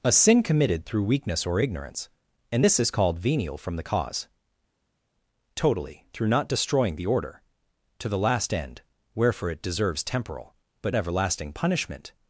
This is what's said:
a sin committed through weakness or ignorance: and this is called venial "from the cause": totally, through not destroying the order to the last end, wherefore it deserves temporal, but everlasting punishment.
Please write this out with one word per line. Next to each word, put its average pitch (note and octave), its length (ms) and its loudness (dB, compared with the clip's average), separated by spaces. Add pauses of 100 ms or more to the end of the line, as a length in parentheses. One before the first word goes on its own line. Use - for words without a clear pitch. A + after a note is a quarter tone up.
a B2+ 80 4
sin A#3 300 6
committed C#3+ 440 2
through G#2 180 0
weakness G#2 420 0
or F2+ 140 0
ignorance: D2+ 500 -4 (420)
and A#2+ 140 4
this G3+ 160 4
is A#2 100 2
called F2 300 2
venial F#2 380 -2
"from E2+ 180 -6
the E2 80 -4
cause": - 460 -4 (1200)
totally, D#2+ 580 -2
through - 140 -2
not B2+ 220 2
destroying B2+ 480 0
the F2 100 -6
order F#2+ 340 -2 (600)
to - 80 -6
the G2+ 100 0
last A2+ 340 0
end, C#2 300 -6 (320)
wherefore G#2+ 380 0
it D2+ 100 -8
deserves F2+ 400 -2
temporal, E2 540 -6 (260)
but G#2+ 140 0
everlasting F2 560 0
punishment. - 600 -4 (160)